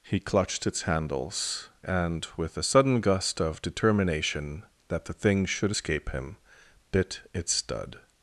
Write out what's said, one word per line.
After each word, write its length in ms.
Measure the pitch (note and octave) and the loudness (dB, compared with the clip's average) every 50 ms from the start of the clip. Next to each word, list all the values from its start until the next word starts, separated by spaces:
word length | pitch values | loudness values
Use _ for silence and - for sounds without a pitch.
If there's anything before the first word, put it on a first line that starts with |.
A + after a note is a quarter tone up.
| _ | _
He 160 | - G#2+ F#2+ | -2 -2 -2
clutched 480 | - - - G2 F#2 - - - - | 0 2 2 2 2 2 -2 -2 -4
its 160 | G#2+ - - - | -2 -2 -2 -2
handles, 840 | - D#2+ D#2+ D#2 C#2+ C#2 C2+ B1+ E2+ - - - - - - - - _ _ - | 0 0 0 0 -2 -4 -4 -4 -4 -6 -6 -4 -4 -6 -8 -10 -16 _ _ -4
and 420 | - F#2 F2+ F2 E2+ E2+ D#2+ - - - | -2 0 0 0 0 -2 -4 -6 -8 -6
with 200 | - E2 D#2+ - | -6 -6 -4 -4
a 60 | D#2 D#2 | -4 -4
sudden 380 | - - C3+ C3+ C3+ B2+ A#2 | 6 6 6 6 6 2 4
gust 380 | G2+ G2+ F#2+ F#2+ - - - - | 4 4 2 2 0 -4 -2 -2
of 220 | E2+ D#2+ D#2 - | -2 -2 -2 -4
determination 1040 | - F2 - - - A2 G#2+ G#2 F#2+ F2 D#2 D#2 - - - D2+ D2 D2 D2 E2 - _ _ _ _ | -8 -6 -4 2 4 4 4 4 2 2 0 0 -2 -2 -4 -4 -6 -6 -10 -10 -14 _ _ _ _
that 180 | _ E2+ D#2+ - | _ -6 -6 -6
the 80 | - E2 | -8 -10
thing 320 | _ - G#2 G2 G2 F#2+ | _ 4 4 4 4 2
should 260 | F2+ - - - G2 | 0 0 -2 0 0
escape 420 | G#2 - - - D#2 D2 - - | 0 -2 -2 -2 -2 -2 -2 -4
him, 260 | - C2+ C2 C#2+ F2 - _ _ - - - - - _ _ _ | -6 -6 -8 -8 -12 -16 _ _ -20 -20 -20 -20 -20 _ _ _
bit 300 | - F#2+ F2+ - - - - - - | 2 2 2 2 -4 -14 -14 -8 -6
its 200 | F#2+ F2 - - | -6 -2 -2 -2
stud. 460 | - - - B1 G#1+ G1+ - - - - _ _ _ | -2 -2 -4 -6 -6 -6 -10 -14 -18 -20 _ _ _